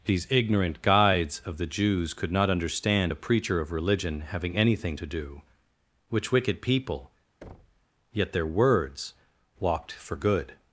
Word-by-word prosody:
These 95 Hz, -4 st, 0 dB
ignorant 105 Hz, -, +2 dB
guides 95 Hz, -6 st, +5 dB
of 85 Hz, -4 st, -8 dB
the 85 Hz, -, -4 dB
Jews 85 Hz, -1 st, 0 dB
could -, -, -6 dB
not 100 Hz, +1 st, +3 dB
understand 90 Hz, +1 st, +1 dB
a 80 Hz, -, -4 dB
preacher 100 Hz, -1 st, 0 dB
of 80 Hz, +1 st, -6 dB
religion 85 Hz, -1 st, -1 dB
having 90 Hz, +3 st, -6 dB
anything 105 Hz, -7 st, +2 dB
to -, -, -9 dB
do 75 Hz, -2 st, -9 dB, 0.7 s
which 110 Hz, -1 st, -2 dB
wicked 130 Hz, 0 st, +1 dB
people! 130 Hz, +1 st, -2 dB, 1.0 s
Yet -, -, -2 dB
their 80 Hz, -, -1 dB
"words 80 Hz, -, +1 dB, 0.5 s
walked -, -, -2 dB
for -, -, -9 dB
good. 105 Hz, -1 st, -1 dB
90 Hz, 145 wpm, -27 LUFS, 80-105 Hz, 1.0 s, guides